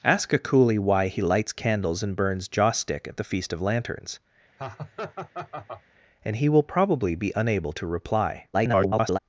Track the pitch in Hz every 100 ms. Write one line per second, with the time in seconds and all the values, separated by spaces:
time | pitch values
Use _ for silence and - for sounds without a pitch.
0 | - 196 - 143 - 135 120 107 98 98
1 | 95 - 90 98 110 - 117 104 90 87
2 | 104 92 98 95 95 - 107 - - 73
3 | - - - 95 - 82 95 117 - -
4 | - - _ _ _ _ 131 - 147 -
5 | 208 - 175 175 165 151 - 113 _ _
6 | _ _ - 110 147 151 147 175 196 147
7 | 98 85 101 - 117 101 76 76 87 85
8 | - 110 92 - - 98 120 113 95 107
9 | 110 95